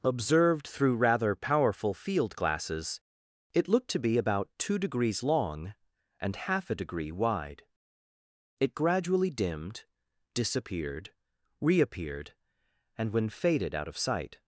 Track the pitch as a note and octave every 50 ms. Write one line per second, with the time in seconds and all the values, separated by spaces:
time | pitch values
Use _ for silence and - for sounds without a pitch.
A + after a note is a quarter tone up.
0 | - B2+ B2+ A#2+ G#2+ - D3+ E3 E3+ E3+ E3 D3+ - - - - C#3 C3 B2 A2
1 | A#2+ A#2 A#2 A2+ A2+ G#2 G2 _ - - D3 D3+ C#3 A2+ G2+ - - G#2+ F#2+ -
2 | - - G3 F3 B2+ G2 - - F#2 D#2+ D#2 D#2 - - E2 D#2+ E2 - - -
3 | _ _ _ _ _ _ _ _ _ _ _ E3+ F3 - G3+ B3+ - - - D#3+
4 | A2+ A#2 A2+ A#2+ G2+ A2+ G2+ G2 G2 _ _ - - - G3+ G2+ F#3 D#3 - A#2+
5 | B2 A2+ G2+ - A#2+ C#3 D#3+ D#3 A2+ E2 D2+ D2+ D#2+ G2 G#2+ _ _ _ _ _
6 | _ _ _ _ - G2 G2 - - - F#3 F#3+ F#3 - - - F2+ - F#2 E2+
7 | D#2 D2+ E2 F#2 A2 A2+ G#2+ F2 D2 D2 C#2+ - _ _ _ _ _ _ _ _
8 | _ _ _ _ _ _ _ _ _ _ _ _ C3+ C3 _ - D3+ E3+ F3+ F#3+
9 | F3 F3+ F#3 F#3 F#3 F#3 C#3 A#2+ G2 F2 D#2+ D2+ D#2 F#2 G#2+ - - _ _ _
10 | _ _ _ _ _ _ _ A#2+ A#2 - - C3 A#2 - G2 E2+ D2+ C#2+ C#2 D#2
11 | F#2+ - _ _ _ _ _ _ _ _ _ _ - D#3 F#3 F3+ C#3+ - - F#2+
12 | E2 D2 C#2+ D2 D2 - _ _ _ _ _ _ _ _ _ _ _ _ _ -
13 | A2+ A2 G2+ A2+ A2 G#2+ - - - F3 E3 B2+ F#2 D2+ - D2+ D2 D2+ - -
14 | - C3 A#2 F2 C#2 - - _ _ _ _ _